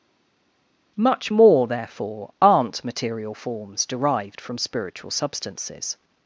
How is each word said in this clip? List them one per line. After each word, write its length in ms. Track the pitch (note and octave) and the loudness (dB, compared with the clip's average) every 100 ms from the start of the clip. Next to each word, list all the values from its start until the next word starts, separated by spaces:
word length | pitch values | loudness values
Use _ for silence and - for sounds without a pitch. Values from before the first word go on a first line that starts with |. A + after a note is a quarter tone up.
| _ _ _ _ _ _ _ _ _ - | _ _ _ _ _ _ _ _ _ 0
Much 360 | A#3+ B3+ - | 0 0 0
more, 380 | G#3+ A3+ D3 A#2 | 8 8 8 4
therefore, 640 | A#2+ A2+ - G#2+ G#2+ - _ | -4 -8 -10 -10 -8 -14 _
aren't 420 | G3 E3+ A#2 - | 6 6 2 -6
material 500 | B2 - A#2 A2+ G#2+ | -8 -6 -6 -6 -8
forms 520 | G#2+ C3 A2+ G2+ G2 - | -8 -8 -8 -8 -8 -6
derived 540 | B2+ C#3+ B2 G2+ - | 0 0 0 -4 -14
from 180 | - B2 | -12 -8
spiritual 520 | - B2 F#2 - G2 | -6 -6 -8 -10 -10
substances. 840 | - G2 - G#2 F2+ - D2 - - _ _ | -6 -6 -8 -12 -12 -14 -10 -12 -12 _ _